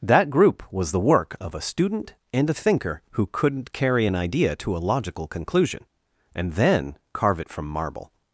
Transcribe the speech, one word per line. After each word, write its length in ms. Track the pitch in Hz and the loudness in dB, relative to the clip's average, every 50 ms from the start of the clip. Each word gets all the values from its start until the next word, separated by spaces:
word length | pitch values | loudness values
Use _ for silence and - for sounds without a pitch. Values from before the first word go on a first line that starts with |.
| - | 4
That 280 | 98 120 170 202 143 | 4 4 4 4 2
group 320 | 131 143 202 185 - - - - | 4 6 6 6 4 0 -14 -8
was 220 | - 95 90 78 | -4 -4 -2 0
the 100 | 85 92 | 0 2
work 340 | 92 127 160 110 85 _ - - | 4 4 4 4 2 _ -12 -12
of 140 | 95 92 - | -10 -10 -8
a 60 | 78 | -8
student 540 | - - - - 180 202 214 214 - - - _ _ _ | -8 -6 -2 0 0 0 0 -6 -8 -10 -16 _ _ _
and 160 | - 127 143 156 | 0 0 0 0
a 40 | |
thinker 500 | 151 - - - 202 135 - 90 78 - _ _ | -2 0 2 2 2 2 0 -4 -6 -8 _ _
who 160 | - - 104 | -2 -2 -2
couldn't 460 | - - - - 143 139 135 123 - | -2 0 0 0 0 0 -2 -10 -10
carry 340 | - - 139 131 127 120 110 | -4 -2 0 2 2 2 2
an 100 | 104 95 | 2 2
idea 400 | 90 90 87 95 160 165 - 73 | 0 -2 0 0 0 0 0 0
to 200 | - - - 90 | -2 -4 -4 -4
a 20 | 82 | -2
logical 480 | 87 95 117 139 110 90 - - 80 | 0 0 0 0 -2 -6 -8 -8 -10
conclusion, 600 | 78 - 85 80 - - 180 180 120 - - - _ _ _ _ _ _ _ _ _ _ | -8 -8 -10 -8 0 2 2 2 2 -2 -10 -14 _ _ _ _ _ _ _ _ _ _
and 180 | - 87 87 | -6 -4 -4
then 460 | 76 90 120 180 185 82 67 69 71 _ _ _ _ | 0 2 4 4 4 2 0 -4 -12 _ _ _ _
carve 260 | - 110 104 95 80 | 0 2 2 2 0
it 80 | 80 | -4
from 220 | - - - 78 76 | -10 -8 -8 -8 -6
marble. 420 | 78 78 80 73 - - - - _ _ _ _ | -4 -4 -4 -4 -6 -10 -16 -16 _ _ _ _